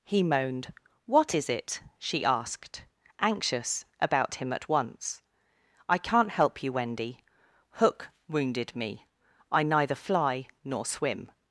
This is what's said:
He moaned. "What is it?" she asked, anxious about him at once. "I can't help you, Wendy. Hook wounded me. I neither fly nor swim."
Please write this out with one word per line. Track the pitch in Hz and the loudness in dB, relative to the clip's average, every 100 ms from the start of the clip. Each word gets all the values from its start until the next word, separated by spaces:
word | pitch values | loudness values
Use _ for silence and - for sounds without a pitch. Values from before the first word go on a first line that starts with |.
He | - 202 | 0 2
moaned. | 175 139 131 127 127 - _ _ - | 4 2 0 -4 -8 -16 _ _ 2
"What | 240 302 | 4 4
is | 156 139 | 0 0
it?" | 120 - - - _ | -4 -4 -12 -14 _
she | - 156 | -4 0
asked, | 120 123 117 - - - - _ _ - | 2 0 -2 -12 -14 -18 -18 _ _ -2
anxious | 214 208 - 123 - - - _ | -2 0 -2 -2 -4 -8 -8 _
about | 151 139 123 | 0 2 0
him | - 131 | -4 -6
at | 123 - | -6 0
once. | 151 117 - - - _ _ _ _ _ _ - | 0 0 -8 -12 -12 _ _ _ _ _ _ -2
"I | 180 | -2
can't | - 233 214 | 2 2 2
help | - 147 - | 4 2 2
you, | 135 | -4
Wendy. | 127 120 117 117 123 _ _ _ _ _ | -2 -4 -6 -8 -10 _ _ _ _ _
Hook | - 226 - - _ - | 2 2 2 -18 _ -4
wounded | 156 135 120 117 | 0 0 -2 -4
me. | 120 110 101 _ _ _ _ _ | -4 -6 -8 _ _ _ _ _
I | 151 | 2
neither | 151 156 143 | 4 4 2
fly | 139 - 185 143 127 135 _ | -2 0 2 2 -2 -8 _
nor | 135 120 | -6 -4
swim." | - - 143 107 - _ _ | -4 -4 -4 -4 -10 _ _